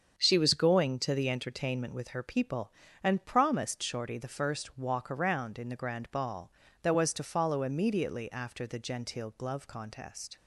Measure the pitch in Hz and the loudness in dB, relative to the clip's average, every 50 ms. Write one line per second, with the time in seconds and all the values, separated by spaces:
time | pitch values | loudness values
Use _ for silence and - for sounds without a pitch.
0 | _ _ _ _ - - 190 175 156 143 - - 160 165 180 190 156 131 131 123 | _ _ _ _ 4 6 6 8 6 6 4 6 6 6 8 6 6 4 0 0
1 | - - 143 139 135 131 127 123 - 123 123 - - 131 127 127 123 113 120 127 | 0 0 2 2 2 2 0 -2 -4 -8 -6 -4 -2 -2 0 -2 -2 -4 -6 -6
2 | 120 - - 127 123 - - 247 247 _ - 120 104 - _ - - - - - | -8 -6 -6 -8 -8 -2 0 0 0 _ -2 -4 -4 -6 _ -20 -20 -20 -18 -2
3 | - 190 196 190 _ - - 247 269 311 269 160 107 - - _ - - - 123 | 2 2 2 2 _ 2 4 4 6 6 4 0 0 -2 -4 _ -6 -4 -4 -4
4 | 120 120 117 120 123 123 - - 143 143 151 - - - - 131 131 127 127 123 | -4 -4 -6 -8 -8 -10 -4 -2 -2 0 0 -4 -6 -10 -10 -6 -2 0 0 0
5 | - - 135 131 170 190 180 143 123 110 104 120 120 120 123 - 127 123 117 117 | -2 -4 -4 -2 0 0 0 0 -2 -6 -8 -8 -6 -8 -6 -4 -4 -4 -4 -6
6 | 117 - - 139 135 120 104 90 87 - _ _ - - _ _ - 170 165 165 | -8 -6 -4 -4 -2 -2 -4 -8 -10 -14 _ _ -20 -20 _ _ 0 2 4 4
7 | 165 156 - - 147 - - 175 165 160 151 139 135 131 139 156 196 233 214 185 | 4 2 0 -4 -8 -2 0 2 2 2 2 0 0 0 0 2 2 2 2 2
8 | 139 - 78 120 113 - - 127 123 117 - - 123 113 - 117 - - 123 123 | 0 0 -2 -6 -8 -6 -6 -8 -8 -8 -6 -8 -6 -6 -6 -8 -6 -4 -6 -4
9 | 120 - - 123 113 110 - - 127 127 135 139 - - - 117 110 110 - - | -6 -6 -6 -6 -6 -6 -8 -6 -4 -4 -4 -4 -6 -10 -10 -10 -10 -10 -12 -12
10 | - - - - - - - _ _ | -14 -14 -12 -12 -12 -12 -14 _ _